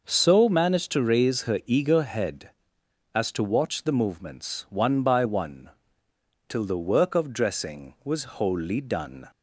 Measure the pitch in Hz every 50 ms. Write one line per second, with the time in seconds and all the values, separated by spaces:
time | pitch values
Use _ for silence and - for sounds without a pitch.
0 | _ - - - - 170 180 208 233 233 190 165 170 180 185 175 - - - 147
1 | 123 113 117 120 127 127 127 120 - 120 107 95 - - 120 139 143 147 160 165
2 | 147 113 113 113 98 82 71 69 - - _ _ _ _ _ _ _ _ _ _
3 | _ _ _ 113 113 - - - 107 98 104 127 156 156 - - _ 156 143 123
4 | 113 101 87 85 95 80 67 62 - - - - - _ 98 95 110 127 139 135
5 | 131 135 127 123 127 110 104 98 85 78 69 65 67 73 _ _ _ _ _ _
6 | _ _ _ _ _ _ _ _ _ _ - 120 107 95 92 87 85 87 104 139
7 | 180 180 - 175 160 143 117 120 117 104 - - - 80 76 73 69 65 - _
8 | _ 139 156 156 135 - - - 107 95 92 87 82 82 101 131 139 123 110 82
9 | 76 67 65 65 62 - _ _